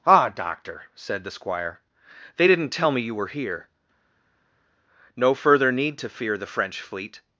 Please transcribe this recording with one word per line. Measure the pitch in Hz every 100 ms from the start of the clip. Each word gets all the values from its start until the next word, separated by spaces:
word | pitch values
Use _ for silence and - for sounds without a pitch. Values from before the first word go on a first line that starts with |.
| 170
"Ah, | 185 120
Doctor," | 101 87 80 - 82 -
said | - - 101
the | 92
squire, | - 104 87 87 85 _ _ _ - - -
"they | 180
didn't | 180 147
tell | - 165
me | 131
you | 113 107
were | 95
here. | 147 113 85 - _ _ _ _ _ _ _ _ _ _ _ _ _ _
No | - 127
further | 135 151 143 131
need | 127 147 143
to | 113
fear | - 113 101
the |
French | 98 - 95 -
fleet. | - 98 107 - _